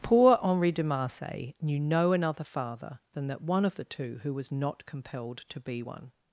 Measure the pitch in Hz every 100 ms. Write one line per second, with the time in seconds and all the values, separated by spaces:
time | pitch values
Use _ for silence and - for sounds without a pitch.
0 | - 233 254 247 190 185 175 165 156 139
1 | 127 - - - 123 - 156 143 147 165
2 | 175 185 165 151 147 143 123 117 - 131
3 | _ 147 139 135 160 185 196 - - -
4 | 127 117 147 135 131 139 143 - - 139
5 | - 135 117 123 - 143 127 120 120 -
6 | 127 _ _